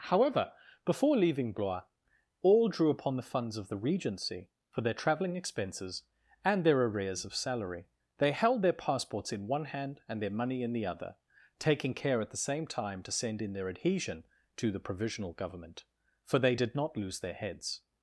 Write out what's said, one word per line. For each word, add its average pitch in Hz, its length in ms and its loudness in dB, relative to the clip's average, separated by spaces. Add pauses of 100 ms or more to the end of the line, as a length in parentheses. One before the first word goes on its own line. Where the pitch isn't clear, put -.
However, 196 480 2 (300)
before 277 320 4
leaving 139 380 2
Blois, 95 300 -2 (580)
all 220 280 8
drew 165 200 4
upon 139 280 0
the 123 100 -6
funds 117 280 -2
of 104 120 -6
the 107 100 -4
Regency 104 720 -4 (220)
for - 100 -4
their 113 140 0
travelling 170 400 0
expenses 95 680 -6 (400)
and 190 220 2
their 139 200 8
arrears 98 380 -2
of 98 120 -12
salary; 95 500 -4 (320)
they 143 140 4
held 226 320 2
their 175 100 6
passports 120 580 -2
in 101 140 -6
one 143 200 -2
hand 139 420 -8
and 110 120 -6
their 101 120 -2
money 123 320 -2
in 120 100 -2
the 110 140 -2
other, 90 300 -6 (420)
taking 147 340 2
care 131 260 0
at 107 120 -4
the - 60 -8
same 151 280 -2
time 101 380 -4
to - 80 -8
send 110 320 -2
in 101 100 -4
their 95 160 -2
adhesion 92 560 -2 (320)
to 113 140 2
the 95 80 -4
Provisional 98 540 -4
Government, 90 500 -10 (400)
for - 160 2
they 123 160 6
did 120 240 0
not 147 180 -2
lose 98 240 -4
their 87 140 -6
heads. - 480 -8 (220)